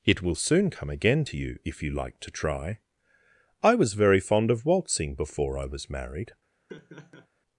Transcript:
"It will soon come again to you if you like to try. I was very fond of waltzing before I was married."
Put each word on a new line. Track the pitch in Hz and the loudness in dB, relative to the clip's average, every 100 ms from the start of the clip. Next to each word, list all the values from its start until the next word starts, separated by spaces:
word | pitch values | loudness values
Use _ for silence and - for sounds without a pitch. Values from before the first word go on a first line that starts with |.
"It | - 95 | 4 2
will | 90 | 0
soon | 78 - 170 202 | -2 2 2 2
come | - 73 | -4 -8
again | 73 104 151 | 0 2 2
to | 143 71 | 0 -4
you | 65 62 | -6 -8
if | - - | -10 -6
you | 76 | -6
like | 69 64 _ | -4 -6 _
to | - | -16
try. | - 80 69 76 107 _ _ _ _ _ _ _ _ | -4 -4 -2 -6 -10 _ _ _ _ _ _ _ _
I | 208 | 2
was | 240 127 | 4 2
very | 101 104 95 | 4 6 6
fond | - 107 113 | 4 2 2
of | 120 | 0
waltzing | 139 185 - - 76 | 2 0 0 -6 -6
before | 67 76 - 69 67 | -6 -8 -4 -4 -4
I | |
was | 67 69 - | -8 -10 -10
married." | 69 64 71 - _ _ _ _ 165 _ 151 147 135 _ _ _ | -10 -8 -10 -12 _ _ _ _ -20 _ -20 -20 -20 _ _ _